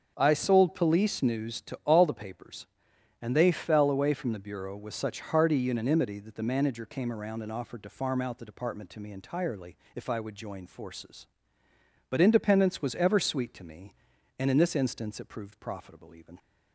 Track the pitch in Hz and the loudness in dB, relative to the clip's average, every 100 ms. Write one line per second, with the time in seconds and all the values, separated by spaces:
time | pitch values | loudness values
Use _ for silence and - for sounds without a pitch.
0 | _ - 139 151 - 190 185 - 165 170 | _ 2 2 4 6 6 6 4 2 4
1 | 208 - 123 113 113 113 - - - 160 | 2 0 0 0 -6 -10 -12 -8 4 6
2 | 170 123 101 90 - - - _ _ _ | 6 2 -10 -12 -18 -18 -20 _ _ _
3 | _ _ 120 139 180 165 - 151 143 139 | _ _ 0 4 4 2 2 4 4 2
4 | 143 143 127 107 101 101 95 101 104 - | 0 0 -2 -4 -6 -8 -8 -10 -10 -6
5 | 131 - - 156 160 147 127 120 117 160 | -6 -6 -2 2 4 2 0 0 2 2
6 | 113 104 107 - 110 131 143 117 113 - | 0 -4 -12 -6 -2 0 0 -2 -10 -6
7 | 120 113 107 113 107 113 117 113 104 - | -6 -6 -8 -8 -6 -8 -8 -12 -14 -6
8 | 131 131 127 117 117 - 123 101 98 110 | -2 -2 -2 -6 -14 -6 -6 -6 -12 -12
9 | 104 98 - 175 175 101 87 - _ - | -12 -12 -8 -4 -4 -4 -12 -18 _ -10
10 | - 117 107 101 107 98 90 - 101 - | -6 -4 -6 -10 -12 -10 -12 -12 -12 -12
11 | - - - _ _ _ _ _ _ _ | -16 -20 -20 _ _ _ _ _ _ _
12 | _ 135 190 220 - 196 190 - 135 - | _ 4 6 6 4 4 4 0 -6 0
13 | 180 202 - 147 120 - 87 80 95 _ | 2 2 0 -4 -6 -10 -16 -14 -16 _
14 | _ _ _ - 135 131 170 151 131 - | _ _ _ -4 2 4 4 2 -2 -2
15 | 107 - 113 - 101 _ - 92 - 80 | -8 -8 -12 -12 -12 _ -8 -8 -10 -20
16 | 82 82 80 85 _ _ _ | -20 -20 -18 -20 _ _ _